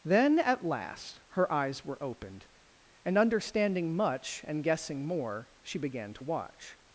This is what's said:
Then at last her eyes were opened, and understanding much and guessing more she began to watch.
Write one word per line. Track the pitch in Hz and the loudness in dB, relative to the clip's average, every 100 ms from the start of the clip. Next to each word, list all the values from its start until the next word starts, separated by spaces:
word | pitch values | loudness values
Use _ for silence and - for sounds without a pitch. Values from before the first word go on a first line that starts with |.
Then | 156 202 285 311 | 4 6 6 6
at | - 254 | 4 0
last | 175 127 85 - - - - | 0 -2 -4 -10 -14 -18 -6
her | 185 180 | 0 2
eyes | 151 139 135 | 2 0 -2
were | 147 135 | -8 -6
opened, | 139 113 98 95 - - _ _ _ _ | -6 -6 -10 -14 -18 -20 _ _ _ _
and | 180 196 | 2 4
understanding | 226 226 - 220 208 185 165 165 | 4 2 0 0 2 2 0 0
much | 202 131 - - - | 0 0 -6 -10 -6
and | 151 | -2
guessing | 151 160 - 139 147 | 0 0 -2 -6 -2
more | 175 117 104 - _ | -2 -2 -6 -10 _
she | - 175 | -10 -6
began | 143 123 104 | -4 -6 -8
to | 104 | -10
watch. | 135 156 92 - - - _ | -4 -4 -6 -14 -20 -20 _